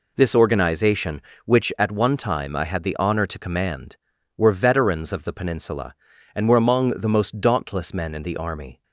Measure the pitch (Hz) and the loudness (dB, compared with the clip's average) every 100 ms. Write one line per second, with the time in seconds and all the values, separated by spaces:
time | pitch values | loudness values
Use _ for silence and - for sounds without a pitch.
0 | _ - 131 120 113 107 87 82 107 104 | _ 2 4 6 4 4 2 2 0 0
1 | 87 73 - - - 117 - - 101 104 | -4 -8 -12 -18 2 2 2 -2 -2 0
2 | 123 139 - 78 71 71 82 92 90 - | 0 0 -2 -4 -4 -4 -4 -4 -4 0
3 | 98 107 101 - 92 87 95 69 65 - | 0 0 -2 -6 -4 -4 -4 -6 -12 -20
4 | _ _ _ - 110 95 123 131 113 80 | _ _ _ 2 2 4 2 4 2 0
5 | 80 87 85 - 90 82 - 73 64 _ | -4 -6 -8 -6 -6 -6 -8 -10 -10 _
6 | _ _ _ - 110 120 117 127 127 101 | _ _ _ -2 4 4 4 2 0 -2
7 | 107 107 101 107 117 120 - 95 85 92 | 0 0 0 0 2 2 -2 -6 -4 -6
8 | 82 78 78 - 82 76 67 62 _ | -6 -6 -6 -6 -6 -8 -12 -18 _